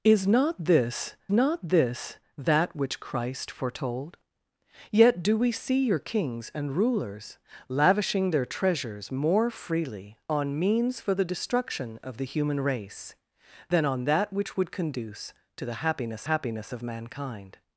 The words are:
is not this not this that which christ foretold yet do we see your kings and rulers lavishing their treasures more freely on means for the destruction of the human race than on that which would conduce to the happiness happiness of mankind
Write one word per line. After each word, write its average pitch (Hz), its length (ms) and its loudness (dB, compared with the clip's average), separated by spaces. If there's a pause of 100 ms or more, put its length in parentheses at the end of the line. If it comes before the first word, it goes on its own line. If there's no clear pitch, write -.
is 208 240 6
not 247 380 2
this 131 500 2 (160)
not 254 380 2
this 131 500 0 (180)
that 156 400 0
which 139 240 -4
christ 127 500 -6
foretold 131 680 -6 (720)
yet 226 320 8
do 214 160 4
we 240 140 2
see 262 340 0
your 190 140 2
kings 127 560 -2
and 143 220 -2
rulers 165 640 -2 (280)
lavishing 190 640 2
their 139 140 2
treasures 123 680 -2
more 175 400 2
freely 113 680 -6 (120)
on 143 300 0
means 226 420 0
for 196 120 -2
the 185 120 2
destruction 165 800 -4
of 123 140 -8
the 135 60 -2
human 147 360 0
race 123 540 -4 (540)
than 165 160 4
on 127 200 0
that 165 280 2
which 196 240 -4
would 185 140 -2
conduce 127 640 -6 (240)
to 139 80 -8
the 117 200 -6
happiness 127 440 -4
happiness 123 440 -4
of 117 80 -8
mankind 113 760 -8 (180)